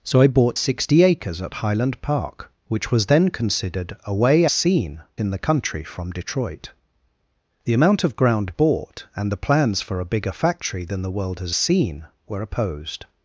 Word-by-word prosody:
So 130 - +3
I 135 - +9
bought 125 -3 +3
sixty 145 +5 +4
acres 105 - +1
at 95 - -8
Highland 115 +5 -2
Park, 145 -2 -4 0.2
which 110 -1 -4
was 115 -4 +3
then 160 - +5
considered 95 - -3
away 125 +11 +4
seen 115 - +1 0.2
in 105 -2 -1
the 95 - -4
country 130 - -1
from 90 +3 -9
Detroit. 90 0 -6 0.9
The 120 - 0
amount 185 - +4
of 140 -11 0
ground 110 -8 +1
bought 155 -1 0
and 100 0 -3
the - - -2
plans 120 -3 +1
for 95 - -6
a 90 - -4
bigger 95 +1 -3
factory 160 - -2
than 95 +1 -6
the 95 - -5
world 95 -2 -5
has 90 -2 -4
seen 85 - +1 0.2
were 105 -1 -7
opposed. 90 -9 -6
105 Hz, 170 wpm, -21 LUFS, 95-140 Hz, 0.9 s, I